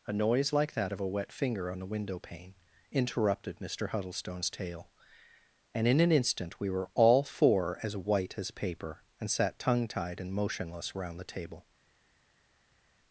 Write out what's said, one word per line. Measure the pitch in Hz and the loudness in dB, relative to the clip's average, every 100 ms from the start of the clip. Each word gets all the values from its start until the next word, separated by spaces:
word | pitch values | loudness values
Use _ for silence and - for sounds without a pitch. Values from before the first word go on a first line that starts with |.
| - | -4
A | |
noise | 104 107 123 139 | 0 2 2 2
like | 143 151 | 0 0
that | - 101 | -2 -4
of | 101 | -2
a | 95 | -2
wet | 98 98 | -2 -4
finger | - 131 107 90 | -4 -2 -2 -4
on | 92 | -6
the | |
window | 92 107 101 92 | -6 -4 -4 -6
pane | - 82 92 - _ _ _ | -10 -16 -16 -20 _ _ _
interrupted | 139 127 - 107 98 - 85 | 0 0 2 2 0 -4 -8
Mister | 92 - 107 | -8 -6 -4
Huddlestone's | 107 92 - - 90 - | -4 -4 -8 -8 -6 -6
tale; | - 92 85 - _ - - - - _ _ _ | -6 -8 -8 -12 _ -20 -20 -20 -20 _ _ _
and | 117 117 | 0 4
in | 139 | 6
an | 170 | 6
instant | 156 120 - 85 - | 4 2 -4 -6 -4
we | 98 | -2
were | 92 95 | -2 -2
all | - 113 127 | 6 8 8
four | 139 - 143 98 87 - | 4 4 6 6 2 -2
as | 110 | -4
white | 104 95 101 92 | -4 2 2 2
as | - 95 | -6 -8
paper, | - 95 85 82 78 _ _ | -4 -4 -4 -8 -10 _ _
and | 107 | -6
sat | - 101 - | 0 0 0
tongue | - 123 117 | 0 0 0
tied | - 87 90 | -4 -4 -6
and | 90 | -4
motionless | 98 104 - 85 85 - | -2 -2 -2 -6 -6 -8
round | 95 87 85 | -6 -6 -8
the | 90 | -10
table. | - 85 82 _ _ _ _ _ _ _ _ _ _ _ _ _ _ _ | -10 -10 -12 _ _ _ _ _ _ _ _ _ _ _ _ _ _ _